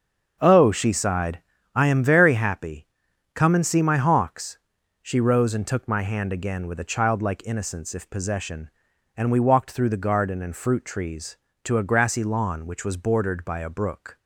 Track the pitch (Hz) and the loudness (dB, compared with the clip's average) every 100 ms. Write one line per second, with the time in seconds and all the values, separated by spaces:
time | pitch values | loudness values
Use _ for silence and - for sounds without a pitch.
0 | _ _ _ _ 160 185 127 95 117 98 | _ _ _ _ 6 8 8 4 0 0
1 | 104 90 85 85 _ _ _ 120 143 135 | -2 -2 -4 -6 _ _ _ 0 2 2
2 | 127 160 175 117 110 92 82 78 _ _ | 4 6 6 4 -2 -4 -8 -12 _ _
3 | _ _ _ - 160 175 160 165 160 151 | _ _ _ 0 2 2 2 0 2 0
4 | 143 151 87 - - - _ _ _ _ | 2 2 0 -8 -16 -16 _ _ _ _
5 | - 127 120 123 120 107 101 127 - 104 | -4 0 4 4 2 -2 -2 -4 -2 -4
6 | 98 107 98 92 98 95 87 87 87 - | -2 -4 -4 -4 -4 -6 -6 -8 -6 0
7 | 113 110 104 95 107 113 98 85 80 92 | 0 0 -2 -4 -6 -6 -6 -10 -10 -12
8 | - 104 95 101 - 80 78 _ _ _ | -8 -6 -4 -6 -6 -12 -12 _ _ _
9 | _ - 117 123 123 131 - - 120 107 | _ -4 0 2 4 2 0 -2 0 0
10 | 104 104 98 92 90 85 123 127 - 104 | 0 0 0 -4 -8 -6 -2 -2 -2 -8
11 | 85 80 - - _ _ - 117 98 117 | -6 -8 -14 -18 _ _ -2 -2 2 2
12 | 117 120 107 113 104 80 80 90 101 92 | 2 -2 -2 -2 -2 -4 -8 -8 -6 -4
13 | 113 113 98 90 90 85 82 82 101 73 | 0 0 0 -4 -6 -8 -8 -6 -6 -6
14 | - - | -18 -20